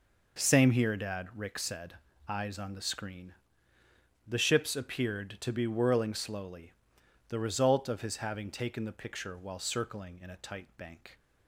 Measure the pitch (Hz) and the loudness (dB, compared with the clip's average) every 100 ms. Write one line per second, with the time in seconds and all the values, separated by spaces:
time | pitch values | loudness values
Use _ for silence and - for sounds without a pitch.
0 | _ _ _ - - 139 131 123 113 104 | _ _ _ -2 6 8 10 8 4 0
1 | 101 92 92 107 101 - - 85 85 - | -2 -4 -6 -8 -8 -6 -6 -6 -10 -16
2 | _ _ - 104 104 101 98 98 - - | _ _ -6 -4 -4 -4 -8 -6 -6 -6
3 | 98 90 90 92 _ _ _ _ _ _ | -8 -10 -16 -18 _ _ _ _ _ _
4 | _ _ - 117 - 156 - 143 123 - | _ _ -4 0 4 4 4 -6 -6 -2
5 | 120 101 98 104 - 117 117 110 123 120 | 0 0 -8 -6 -4 0 0 4 4 4
6 | 110 104 - 104 95 90 82 _ _ _ | 2 -4 -6 -6 -8 -12 -16 _ _ _
7 | _ _ _ 113 110 101 131 135 139 110 | _ _ _ -2 -2 4 6 6 2 -4
8 | 110 - 110 107 101 - 120 117 107 - | -4 -4 -6 -4 -8 -6 -6 -4 -6 -8
9 | 110 - 98 90 95 92 - 120 113 104 | -12 -10 -10 -10 -10 -6 -4 -4 -4 -8
10 | 92 87 92 90 - 98 90 - 85 82 | -12 -14 -14 -14 -12 -12 -12 -14 -14 -14
11 | - - _ _ | -20 -20 _ _